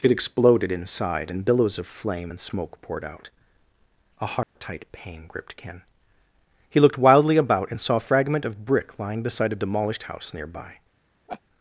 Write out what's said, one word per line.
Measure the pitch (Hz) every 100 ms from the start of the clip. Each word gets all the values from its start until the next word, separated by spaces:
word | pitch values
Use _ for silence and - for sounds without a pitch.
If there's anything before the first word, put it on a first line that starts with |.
It | 127
exploded | 117 - - 123 117 95
inside | 90 87 - 92 80 78
and | 90
billows | 98 123 110 -
of |
flame | - - 107 87 85
and | 85
smoke | - 95 82 -
poured | - 78
out. | 78 80 - _ _ _ _ _ _ _ _ _
A | 107
heart | - 120 _
tight | - 87 -
pain | - 95 82 82
gripped | - - -
Ken. | - 87 _ _ _ _ _ _ _ _ _
He | 151
looked | 143 -
wildly | 131 139 156 160
about | 127 101 98
and | 113
saw | - 117
a | -
fragment | 135 139 151
of | 123 104 107
brick | 131 - -
lying | 101 110
beside | 113 - 110
a | 104
demolished | 98 104 107 110
house | - - -
nearby. | 85 78 82 - - _ _ _ _ _ - _ _